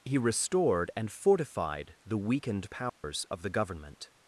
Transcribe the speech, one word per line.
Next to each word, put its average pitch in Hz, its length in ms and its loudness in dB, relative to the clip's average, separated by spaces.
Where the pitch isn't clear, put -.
He 131 140 0
restored 117 800 4
and 107 140 -4
fortified 85 920 0
the 104 140 -2
weakened 104 560 -2
powers - 600 -8
of 87 120 -8
the 98 80 -4
Government. 82 600 -6